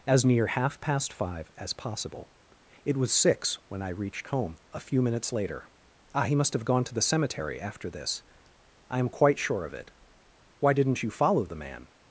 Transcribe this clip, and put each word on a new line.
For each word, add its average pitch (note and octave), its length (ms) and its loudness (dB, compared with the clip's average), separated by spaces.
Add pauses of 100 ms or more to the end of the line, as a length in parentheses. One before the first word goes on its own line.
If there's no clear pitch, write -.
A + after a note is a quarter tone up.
"As C3+ 180 4
near A#2 220 6
half C3 320 -2
past C#3 340 -2
five F2 440 -6
as F#2+ 160 -8
possible. - 560 -8 (540)
It C#3 140 0
was C3 160 2
six - 540 2
when G2 140 -6
I F#2+ 80 -4
reached G2 380 -6
home G2 300 -2 (160)
a - 60 -10
few C3 220 0
minutes A#2 300 0
later." F#2+ 340 -4 (500)
"Ah, C#3 80 2
he A2 120 2
must C#3+ 180 2
have A2+ 120 -4
gone B2+ 200 2
to - 80 -12
the A2+ 80 -2
cemetery D2+ 600 -2
after G2 280 -8
this." - 340 -8 (680)
"I B2+ 100 -2
am B2+ 100 0
quite D3 280 4
sure G2+ 280 -2
of C#2 80 -10
it." B1 180 -14 (680)
"Why C#3+ 140 6
didn't C3+ 300 2
you A2+ 80 -2
follow D3+ 340 4
the E2+ 100 -10
man?" C2+ 320 -12 (240)